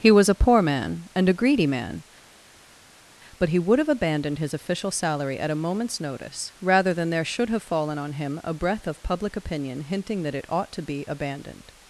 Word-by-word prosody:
He 225 - +9
was 205 -2 +9
a 200 - +6
poor 235 +1 +6
man, 110 - -2
and 185 0 +4
a - - +7
greedy 240 - +4
man, 120 - -3 1.4
but 180 - +3
he 175 +3 +3
would 215 - +4
have 310 - 0
abandoned 150 - 0
his 155 -1 -4
official 180 +5 -3
salary 145 -7 -1
at 155 - -2
a 155 - -1
moment's 185 +10 -2
notice, 140 -6 -7
rather 190 0 +5
than 170 -1 -2
there 165 -1 0
should 240 +8 -1
have 225 -3 -1
fallen 150 -2 -2
on 145 +1 -6
him 145 +1 -5
a 165 - -3
breath 180 +6 -2
of 160 -1 -6
public 200 +3 -3
opinion 145 -9 -6
hinting 195 +5 -4
that 145 -3 -4
it 135 - -6
ought 170 +4 -1
to 180 - -7
be 145 -1 -7
abandoned. 145 -1 -8
165 Hz, 205 wpm, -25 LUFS, 145-195 Hz, 1.4 s, He